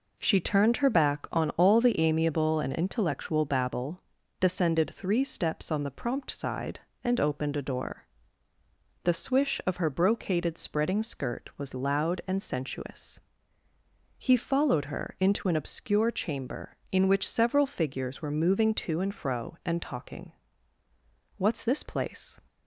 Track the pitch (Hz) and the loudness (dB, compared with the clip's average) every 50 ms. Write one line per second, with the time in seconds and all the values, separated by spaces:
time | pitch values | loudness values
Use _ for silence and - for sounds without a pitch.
0 | _ _ _ _ - - 208 190 - - - 196 208 226 240 - 285 269 214 - | _ _ _ _ -2 0 0 2 0 2 2 4 4 4 2 2 2 4 4 4
1 | 151 143 143 - - - - 165 160 151 - - 180 190 214 233 233 247 - - | 4 4 0 -2 -8 -4 0 0 0 0 2 4 4 6 6 6 4 4 2 4
2 | 160 160 156 160 160 165 147 160 156 156 160 156 147 135 131 - 175 190 - - | 2 2 2 2 2 2 2 2 2 2 2 0 0 -2 0 0 -2 -2 0 0
3 | 202 160 143 - - - 160 151 156 147 143 131 127 127 - 123 123 143 180 - | 0 0 -2 -4 -6 -2 0 0 0 2 0 0 0 0 -2 -4 -4 -4 -6 -10
4 | _ _ _ _ _ _ _ _ - 180 - - 185 170 165 160 156 147 - - | _ _ _ _ _ _ _ _ 0 0 2 2 2 2 4 2 0 0 -4 -8
5 | - 180 208 247 269 - - - 175 160 165 _ - - 160 147 147 143 - - | -2 0 0 0 0 -2 -2 -2 -2 -2 -2 _ -4 -4 -2 -2 -2 -4 -6 -4
6 | - 233 254 285 - - - - - 127 113 113 - 151 175 - - _ _ _ | -4 -4 -4 -4 -6 -8 -8 -6 -4 -4 -4 -4 -6 -6 -8 -10 -16 _ _ _
7 | - - 247 - 127 151 143 _ 151 147 139 147 131 - 127 127 - - - - | -2 0 2 2 2 0 0 _ -4 -2 -2 -4 -4 -2 -2 -2 -2 -4 -8 -10
8 | _ _ _ _ _ _ _ _ _ _ _ _ _ _ _ _ _ _ _ _ | _ _ _ _ _ _ _ _ _ _ _ _ _ _ _ _ _ _ _ _
9 | _ 180 165 - - - 254 269 277 - - - - - 180 - 165 156 127 - | _ 0 0 0 -2 2 2 2 2 2 -4 -4 -4 -4 -2 0 -2 -2 2 2
10 | 170 202 226 - - - 185 170 165 170 165 - - - - 151 151 156 190 214 | 2 2 2 0 -2 -2 -2 0 0 -2 -2 -2 -6 -2 0 -2 0 0 0 0
11 | 220 - - _ - 123 120 - _ - _ - 143 135 - 127 131 139 143 147 | -2 -2 -4 _ -4 -4 -4 -6 _ -16 _ -8 -8 -6 -4 -2 -2 0 0 0
12 | 156 165 180 180 - - 185 190 - - - 127 135 - - - - - - - | 0 0 -2 -2 -2 -2 -2 -2 -2 -2 -4 -4 -4 -6 -8 -8 -10 -10 -12 -12
13 | - - - - _ _ _ _ _ _ _ _ _ _ _ _ _ _ _ _ | -14 -14 -14 -16 _ _ _ _ _ _ _ _ _ _ _ _ _ _ _ _
14 | _ _ _ _ - - 254 233 - - 269 277 302 294 185 147 143 139 - - | _ _ _ _ 4 4 4 4 4 0 2 2 4 4 2 2 0 -2 -4 -6
15 | 50 50 - _ 190 190 202 - - 190 170 156 - - - - _ - 202 208 | -6 -6 -2 _ 2 2 2 2 0 0 0 0 0 -2 -6 -6 _ 0 2 2
16 | 220 233 226 - - - 143 135 131 - - - - - - _ _ - - 185 | 2 0 -2 -4 -4 -4 -4 -4 -4 -6 -8 -10 -10 -12 -16 _ _ 0 2 2
17 | 190 190 196 196 - - - - 226 240 - 285 285 262 - - 165 139 - 135 | 4 4 4 2 2 -2 2 2 2 4 4 2 2 2 0 -2 -2 0 0 -4
18 | 131 127 131 - - 147 147 151 160 175 196 196 220 220 220 - - - 156 165 | -4 -4 -4 -6 -4 -2 0 0 2 2 2 4 2 2 0 -2 -2 -2 -2 -2
19 | 190 196 202 - - 139 127 120 113 - - - _ - 170 170 - - - 123 | -2 -2 -4 -4 -4 -2 -2 -2 -4 -8 -10 -8 _ -2 -2 -2 -2 -6 -8 -8
20 | - - - - - 165 - _ _ _ _ _ _ _ _ _ _ _ _ _ | -8 -10 -12 -12 -12 -14 -18 _ _ _ _ _ _ _ _ _ _ _ _ _
21 | _ _ _ _ _ _ _ - 185 214 240 - - 226 285 - - - - 139 | _ _ _ _ _ _ _ 0 0 0 0 0 0 0 0 0 -2 -4 -4 -4
22 | 127 - - - - - - - _ _ _ _ _ | -4 -4 -6 -12 -14 -14 -16 -20 _ _ _ _ _